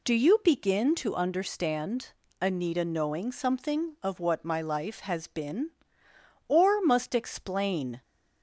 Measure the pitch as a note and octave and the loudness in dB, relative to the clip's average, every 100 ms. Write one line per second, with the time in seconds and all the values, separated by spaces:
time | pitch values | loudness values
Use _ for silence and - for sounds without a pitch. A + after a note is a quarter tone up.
0 | - A#3 C#4 A4 - C#4 G3 F#3+ B3+ D#4+ | 0 4 6 6 4 2 2 2 2 0
1 | A3 - F3+ F3+ F#3+ - E3 D#3 D#3+ B3 | -2 -2 -2 -2 -6 -4 -4 -2 -4 -6
2 | - _ _ _ F#3+ F3+ F3 E3+ E3+ D#3+ | -8 _ _ _ -4 -2 -2 -2 -2 -2
3 | D3+ D#3 A3+ - B3+ B3+ - D4+ E4 D4+ | -2 -2 -6 -2 -2 0 -2 -2 -2 -4
4 | G3 F3+ E3+ E3 E3 D#3+ D#3 D3+ F3 - | -6 -2 -2 0 -2 -4 -2 -4 -4 -8
5 | - E3+ - - D3+ G3+ D#4+ _ _ _ | -6 -6 -4 -8 -6 -4 -6 _ _ _
6 | _ - - _ - D#4 F#4+ G#4 F4+ B3 | _ -20 -20 _ 2 4 6 4 4 2
7 | - A#3 - - - F#3+ G3+ F3 B2+ A#2+ | 2 -4 -4 -12 -6 -2 -2 -2 -4 -8
8 | _ _ _ _ | _ _ _ _